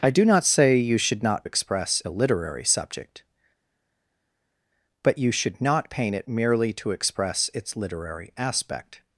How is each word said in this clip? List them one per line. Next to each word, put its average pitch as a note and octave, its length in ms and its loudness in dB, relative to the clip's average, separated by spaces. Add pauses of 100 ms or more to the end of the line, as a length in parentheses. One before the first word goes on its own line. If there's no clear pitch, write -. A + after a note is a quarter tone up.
I C#3+ 60 6
do F3 160 4
not G3+ 200 6
say C3 320 6
you A#2 200 2
should G#2+ 240 0
not A2 240 0
express - 600 -4
a F2 60 -4
literary E2+ 540 -2
subject, - 580 -4 (1800)
but C#3 160 2
you B2+ 120 2
should - 300 -4
not C#3+ 300 0
paint G#2 260 -2
it F#2+ 100 -6
merely A#2 480 0
to - 160 -6
express - 640 -4
its - 240 -10
literary E2+ 600 -8
aspect. - 640 -8 (160)